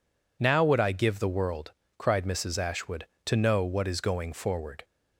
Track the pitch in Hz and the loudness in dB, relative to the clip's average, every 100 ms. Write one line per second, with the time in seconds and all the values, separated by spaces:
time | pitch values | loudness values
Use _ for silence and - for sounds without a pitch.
0 | _ _ _ _ 123 147 160 127 104 95 | _ _ _ _ 2 4 4 4 2 2
1 | 113 101 98 92 92 80 78 _ _ _ | 0 2 -2 0 -2 -4 -10 _ _ _
2 | - 104 92 92 92 85 87 87 - 82 | 0 2 0 -4 -4 -4 -4 -6 -8 -10
3 | - _ - 117 110 107 92 95 95 87 | -12 _ 0 2 4 2 0 0 -2 -2
4 | 101 90 85 - 104 90 78 71 - _ | -2 -2 -4 -6 -4 -4 -6 -14 -20 _
5 | _ | _